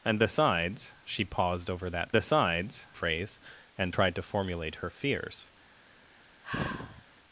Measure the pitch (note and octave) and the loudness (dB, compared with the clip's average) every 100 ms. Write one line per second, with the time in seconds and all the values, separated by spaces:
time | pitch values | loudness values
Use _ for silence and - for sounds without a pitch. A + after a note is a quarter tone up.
0 | A#2+ G#2+ A2 - D3+ F2 E2+ A#2 - - | 2 4 4 6 4 4 0 -4 -10 -14
1 | - - G#2 - F2+ F2+ F2 F2+ F#2 E2+ | -10 -4 -2 2 2 2 -2 -4 -4 -4
2 | E2+ A2+ - D3+ G2+ E2+ G2+ - - - | 2 2 4 4 4 2 -2 -8 -14 -4
3 | E2+ D#2+ G2+ - - - - - F#2 F#2+ | -2 -2 -4 -10 -18 -20 -18 -4 -2 4
4 | F#2+ F2+ - G#2 F#2+ F2 D#2+ - F2 - | 2 2 -2 -2 -2 -4 -6 -6 -10 -4
5 | C#3+ A2+ - - - - - - - - | -2 -2 -4 -10 -14 -20 -20 -20 -20 -20
6 | - - - - - - - - - - | -20 -20 -20 -20 -8 -4 -4 -6 -10 -16
7 | - - - | -20 -20 -20